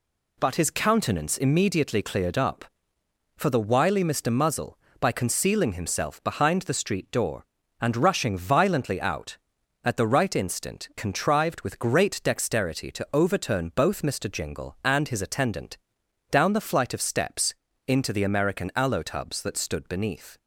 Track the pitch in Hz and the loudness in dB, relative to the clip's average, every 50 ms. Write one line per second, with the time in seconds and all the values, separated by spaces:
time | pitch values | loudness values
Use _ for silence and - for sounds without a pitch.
0 | _ _ _ _ _ _ _ _ - 135 - - 160 - _ - - 214 220 226 | _ _ _ _ _ _ _ _ 0 0 2 2 0 0 _ 0 2 4 4 4
1 | - - 98 80 76 76 - - 135 131 147 170 196 208 - 160 135 - - 107 | 4 2 0 0 -2 -4 -4 0 2 2 4 4 4 2 2 0 0 2 0 -2
2 | - - - 104 90 90 - 135 135 95 65 - - - _ _ _ _ _ _ | -2 0 -2 0 0 0 0 0 -2 -2 -4 -6 -18 -20 _ _ _ _ _ _
3 | _ _ _ _ _ _ _ - - 151 123 117 107 104 120 127 151 190 208 196 | _ _ _ _ _ _ _ -4 -2 2 2 2 2 4 4 4 4 4 2 2
4 | 180 160 143 - - 123 117 123 151 165 - - 76 - - _ _ _ _ - | 2 0 0 0 0 0 2 2 2 0 0 -4 -8 -10 -12 _ _ _ _ 0
5 | - 127 - - 123 117 - - - 190 208 220 175 117 90 87 85 - - - | 0 0 2 2 0 0 0 2 2 2 4 4 2 0 0 -4 -4 -4 -2 -2
6 | 80 76 - - _ 107 - - 147 151 175 190 - - 139 - - - 110 95 | -4 -4 -6 -6 _ -6 0 2 2 2 2 0 -2 -2 -4 -4 -2 -4 -4 -4
7 | - _ - 127 107 80 67 57 - _ _ _ _ _ _ _ 117 120 110 117 | -4 _ -2 0 0 0 -2 -8 -14 _ _ _ _ _ _ _ -2 0 2 4
8 | 139 190 185 - - 120 95 90 90 92 139 151 185 202 175 139 - - 98 82 | 4 2 2 2 -2 -2 -2 -4 0 2 4 4 4 4 2 0 0 -2 -4 -2
9 | 71 98 80 62 - - - _ _ _ _ _ _ _ _ _ - 120 - - | -2 -4 -4 -4 -8 -14 -20 _ _ _ _ _ _ _ _ _ -4 -2 0 0
10 | 117 107 120 147 190 190 - 139 98 85 - - - 62 53 - - - _ - | 2 4 4 4 2 2 0 -4 -2 -2 -6 -6 -8 -10 -10 -12 -16 -16 _ -6
11 | - 101 92 - - - 147 147 156 170 160 - - 98 - - - 117 123 160 | -4 -4 -4 -2 0 2 2 2 2 -2 -4 -6 -8 -8 -8 -2 -2 2 4 4
12 | 202 196 - - _ 143 120 - - - - 113 98 82 78 - - 67 - - | 4 2 0 -2 _ -2 -2 -2 -2 -2 0 0 0 -2 -4 -8 -10 -10 -10 -10
13 | - - - 147 170 180 196 180 - - 110 90 82 82 _ - 135 180 202 - | -8 -2 2 2 2 2 2 -2 0 0 0 0 0 -2 _ 2 2 2 2 0
14 | - 147 - - - 107 - - 82 73 73 69 65 67 - - - 127 135 143 | -2 -4 -4 -4 -8 -6 -6 -6 -8 -8 -8 -10 -10 -12 -12 -4 -2 0 2 2
15 | 151 - 127 98 95 - - - 135 120 95 80 62 - - _ _ _ _ _ | 0 -2 -4 -6 -4 -4 -2 -2 -2 -2 -2 -6 -10 -12 -18 _ _ _ _ _
16 | _ _ _ _ _ _ - 139 156 190 208 220 - - - 147 123 - - 104 | _ _ _ _ _ _ 2 4 4 4 0 -2 -4 0 0 0 0 0 -4 -4
17 | - - - - 82 - - - - - - _ _ _ _ _ _ - 131 135 | -4 -2 -2 -2 -4 -2 -4 -4 -4 -4 -4 _ _ _ _ _ _ 0 0 2
18 | 123 - 101 101 98 98 101 101 101 101 95 - 90 90 - - 131 135 117 85 | 2 0 0 0 0 2 2 2 0 0 -2 -4 -8 -4 -2 -2 0 0 -2 -2
19 | 76 - - 76 64 - - - - - - - - - - 80 71 _ 87 90 | -4 -4 -6 -8 -8 -6 -10 -8 -8 -6 -4 -4 -4 -4 -4 -6 -4 _ -4 -4
20 | 107 107 78 - - - - _ _ | -2 -4 -4 -8 -12 -20 -20 _ _